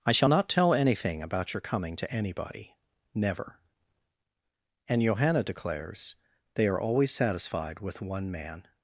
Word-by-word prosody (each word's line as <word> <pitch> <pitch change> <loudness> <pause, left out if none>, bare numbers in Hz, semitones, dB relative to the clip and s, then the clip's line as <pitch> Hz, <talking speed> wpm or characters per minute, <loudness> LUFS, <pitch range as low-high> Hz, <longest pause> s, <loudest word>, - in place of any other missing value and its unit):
I 120 - +3
shall 135 +3 +7
not 155 +7 +5
tell 175 -1 +5
anything 100 - +1
about 90 +3 -4
your - - -4
coming 85 -2 -5
to - - -4
anybody. 105 -6 -6 0.4
Never. 100 -3 -3 1.3
And 120 -1 +2
Johanna 140 +8 +3
declares - - -4 0.4
they 110 -2 +3
are 95 -2 0
always 130 +4 +4
satisfied 90 -8 +1
with 100 -1 -9
one 95 -1 -6
man. 80 +1 -11
100 Hz, 145 wpm, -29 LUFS, 90-125 Hz, 1.3 s, shall